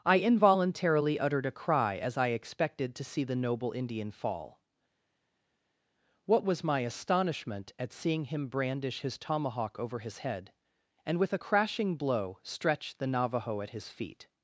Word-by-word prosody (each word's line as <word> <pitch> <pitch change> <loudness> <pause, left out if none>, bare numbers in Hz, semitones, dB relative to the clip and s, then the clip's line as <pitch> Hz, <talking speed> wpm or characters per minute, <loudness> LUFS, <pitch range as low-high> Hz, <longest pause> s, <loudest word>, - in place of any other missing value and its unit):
I 185 +2 +8
involuntarily 185 -8 +5
uttered 140 -1 +1
a 135 - 0
cry, 130 - +2
as 125 +4 -4
I 130 -1 +3
expected 125 +2 -2
to 140 - -7
see 140 +2 -2
the 130 -1 -3
noble 120 -1 -1
Indian 115 -4 -5
fall. 100 - -6 1.7
What 220 +1 +5
was 185 -4 +1
my 150 -4 +2
astonishment 130 - -1
at 125 - -5
seeing 160 -3 -1
him 145 -1 -4
brandish 135 0 -2
his 135 -4 -4
tomahawk 130 -8 -3
over 120 0 -4
his 110 -3 -10
head, - - -6 0.5
and 160 +2 0
with 195 +1 +2
a 195 - +1
crashing 205 -1 +2
blow 120 -10 -1
stretch 155 -3 -1
the 135 - -4
Navajo 125 -4 -1
at 100 0 -7
his 110 -4 -10
feet! - - -10
135 Hz, 160 wpm, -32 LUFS, 120-165 Hz, 1.7 s, I